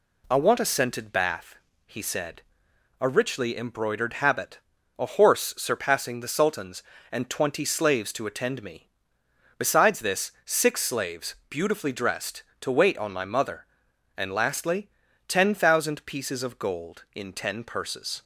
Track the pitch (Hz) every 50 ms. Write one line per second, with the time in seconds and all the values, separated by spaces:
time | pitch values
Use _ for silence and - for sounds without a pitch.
0 | _ _ _ _ _ - 127 139 151 190 240 240 220 - - - 131 123 - 127
1 | 110 107 - 101 90 90 85 - - - - - _ _ _ _ _ _ - 113
2 | 98 - - 98 87 82 - - _ _ _ _ _ _ _ _ _ _ _ _
3 | 127 135 131 196 240 - - - 123 120 113 - 120 120 - 110 110 110 107 104
4 | 117 117 - - 143 143 131 110 90 - - - _ _ _ _ _ _ _ -
5 | 123 - - - 208 196 123 - - - - - - - 123 - - 139 139 131
6 | - 131 120 120 120 120 - - 151 156 - - 98 92 92 - _ - - -
7 | - - - 123 123 - - - 151 147 - - 147 - - - 165 151 143 117
8 | 104 - - - 113 104 - - 131 123 135 123 107 - 78 80 _ _ _ _
9 | _ _ _ _ _ _ _ _ _ _ _ _ 123 - - 160 175 220 214 -
10 | - 101 95 - - - _ _ _ - - - - 247 240 - - - 135 113
11 | 98 87 85 85 - - - - _ _ - 139 185 208 208 208 - 147 127 -
12 | 123 110 85 85 - - - - - _ _ _ - 131 127 135 180 202 - -
13 | 107 104 92 92 95 95 107 131 139 - 85 80 - _ _ _ _ _ _ _
14 | _ _ _ - 98 95 95 104 113 135 143 - - 165 175 202 208 _ _ _
15 | _ _ _ _ _ - - 180 190 208 208 - - 165 160 160 147 156 151 143
16 | _ - - 139 131 - 139 127 131 123 117 _ - 101 92 85 85 82 - -
17 | - _ _ - 101 95 92 - - 104 98 113 113 - - 101 87 - - -
18 | - - - - _